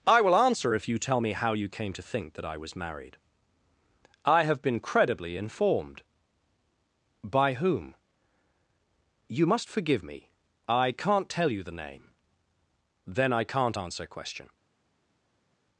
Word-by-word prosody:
'I 235 Hz, -, +9 dB
will 185 Hz, -4 st, +6 dB
answer 235 Hz, -, +4 dB
if 110 Hz, -, -2 dB
you 115 Hz, -, 0 dB
tell 125 Hz, +3 st, 0 dB
me 110 Hz, -2 st, -1 dB
how 115 Hz, +1 st, 0 dB
you 105 Hz, -2 st, -3 dB
came 100 Hz, -1 st, -7 dB
to -, -, -10 dB
think -, -, -7 dB
that -, -, -10 dB
I 80 Hz, -1 st, -7 dB
was 80 Hz, +2 st, -12 dB
married.' 85 Hz, -4 st, -10 dB, 1.1 s
'I 165 Hz, 0 st, +7 dB
have 155 Hz, -4 st, 0 dB
been 120 Hz, -5 st, 0 dB
credibly 85 Hz, -3 st, +1 dB
informed.' 105 Hz, -, -1 dB, 1.2 s
'By 135 Hz, +5 st, +3 dB
whom?' 125 Hz, -, -1 dB, 1.3 s
'You 165 Hz, +1 st, +2 dB
must 225 Hz, +6 st, +1 dB
forgive 150 Hz, -, 0 dB
me. 75 Hz, -2 st, -15 dB, 0.4 s
I 125 Hz, +2 st, +3 dB
can't 195 Hz, -, +1 dB
tell 170 Hz, -2 st, +1 dB
you 100 Hz, -5 st, -4 dB
the 85 Hz, -1 st, -13 dB
name.' 75 Hz, -5 st, -13 dB, 1.0 s
'Then 130 Hz, +8 st, +1 dB
I 115 Hz, -1 st, +1 dB
can't 120 Hz, -3 st, -1 dB
answer 90 Hz, -4 st, -7 dB
question. -, -, -11 dB
115 Hz, 145 wpm, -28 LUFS, -, 1.3 s, I